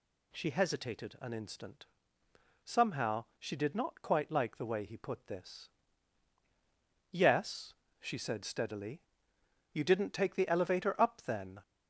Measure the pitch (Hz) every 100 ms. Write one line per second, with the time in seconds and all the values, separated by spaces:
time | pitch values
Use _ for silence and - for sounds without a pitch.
0 | _ _ _ - 160 131 185 139 127 104
1 | 107 - 127 113 101 - 104 101 - _
2 | _ _ _ _ _ _ - - 233 143
3 | 117 110 - _ - 139 147 185 - -
4 | - 165 - 151 117 - 113 110 101 113
5 | - 117 - 98 - - - _ _ _
6 | _ _ _ _ _ _ _ _ _ _
7 | _ 175 170 127 - - - - _ _
8 | - 127 - 110 - - 113 107 101 151
9 | _ _ _ _ _ _ _ 156 143 185
10 | 196 - 190 - 185 175 175 185 196 -
11 | 233 - - 107 95 95 - _